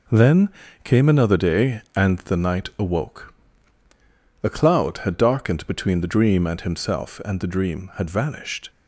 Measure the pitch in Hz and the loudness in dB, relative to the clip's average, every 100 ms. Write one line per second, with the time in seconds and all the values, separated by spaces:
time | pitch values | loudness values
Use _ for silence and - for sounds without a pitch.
0 | _ 110 120 175 202 - - _ - 123 | _ 4 6 6 2 -4 -20 _ 0 4
1 | 143 151 113 92 90 85 131 110 _ - | 4 4 4 2 2 2 0 -4 _ 0
2 | 95 90 - 90 90 90 - - 95 85 | 0 0 -2 -2 -2 -4 -6 -6 -2 -2
3 | - - - _ _ _ _ _ _ _ | -4 -14 -20 _ _ _ _ _ _ _
4 | _ _ _ _ - - 151 170 82 - | _ _ _ _ -6 2 2 2 -2 -4
5 | - 85 117 131 - 82 - - 101 87 | -6 0 0 0 -4 -6 -6 -4 -2 -2
6 | 85 107 110 92 85 87 - 85 - 87 | 0 2 4 2 0 -4 -6 -6 -4 -6
7 | - - - 92 92 92 95 78 90 - | -6 -12 -8 -6 -4 -2 -2 -4 -10 -8
8 | 85 95 151 - - - - _ | -4 -2 -4 -8 -12 -12 -14 _